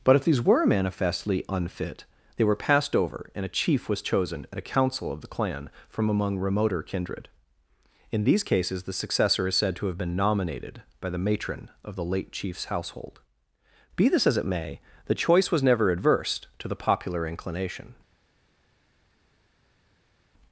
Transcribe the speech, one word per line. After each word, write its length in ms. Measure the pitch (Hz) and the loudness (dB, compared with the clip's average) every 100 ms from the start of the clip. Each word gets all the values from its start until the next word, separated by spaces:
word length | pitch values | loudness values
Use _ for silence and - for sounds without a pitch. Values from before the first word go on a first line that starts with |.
But 120 | - | 6
if 80 | 131 | 4
these 180 | 165 135 | 4 2
were 240 | 139 262 | 4 4
manifestly 800 | 311 101 95 - 90 - 104 95 - | 4 4 2 0 -2 0 -2 -2 0
unfit, 560 | 95 85 - 87 - - _ _ - | -2 -2 -4 -8 -8 -18 _ _ 0
they 60 | |
were 120 | 107 | 2
passed 400 | 101 - 143 143 | 2 2 2 2
over, 340 | 113 85 - - | 0 0 -4 -10
and 100 | - | -6
a 100 | 95 | -4
chief 320 | - - 135 - | -2 0 0 0
was 140 | 101 | -4
chosen 460 | - 104 87 80 - | 0 0 0 -6 -8
at 60 | 95 | -10
a 100 | - | -4
council 440 | 135 131 - 82 | 0 0 -2 -6
of 100 | 76 | -6
the 60 | - | -8
clan 420 | - 104 73 69 - - | -4 -2 -4 -10 -16 -12
from 200 | - 107 | -2 0
among 300 | 104 101 98 | 2 0 -2
remoter 420 | 95 101 107 90 | -2 0 0 -2
kindred. 480 | - 92 90 - - _ _ _ _ _ _ _ _ | -4 -6 -4 -8 -12 _ _ _ _ _ _ _ _
In 140 | 107 | 0
these 200 | 107 196 | 2 2
cases, 400 | - 101 87 92 | 2 0 0 -4
the 100 | 90 | -6
successor 540 | - 104 - 104 - 95 | -8 -6 0 2 2 0
is 80 | |
said 200 | - 98 | 0 0
to 100 | 90 | 0
have 120 | 98 87 | -4 -2
been 180 | 87 | -2
nominated 680 | 90 101 104 90 65 - - - _ | 2 2 2 0 -4 -10 -14 -20 _
by 100 | 92 | -6
the 100 | 87 | -2
matron 500 | 98 107 - 76 - _ | 0 0 -2 -8 -12 _
of 120 | - | -12
the 100 | 95 | -6
late 260 | 87 95 - | -2 -2 -4
chief's 340 | - 98 87 | -8 -8 -8
household. 560 | - 95 - - - - _ _ _ _ _ _ _ | -6 -6 -6 -12 -14 -16 _ _ _ _ _ _ _
Be 140 | - 226 | 2 4
this 180 | 320 170 | 4 4
as 100 | 113 | 2
it 80 | |
may, 340 | - 90 80 - - - | 0 -2 -4 -10 -16 -20
the 100 | - | -4
choice 360 | - - 175 185 | -2 4 4 4
was 120 | 160 | 2
never 280 | 131 117 101 | 4 4 4
adverse 500 | 87 135 127 - - - _ | 4 2 2 0 -8 -12 _
to 80 | 95 | -8
the 80 | |
popular 520 | 98 - 98 - 87 82 | -4 0 0 0 -4 -4
inclination. 680 | 85 - 85 92 - - - _ _ _ _ _ _ _ _ _ _ _ _ _ _ _ _ _ _ _ _ _ _ _ _ _ | -6 -6 -4 -4 -6 -14 -20 _ _ _ _ _ _ _ _ _ _ _ _ _ _ _ _ _ _ _ _ _ _ _ _ _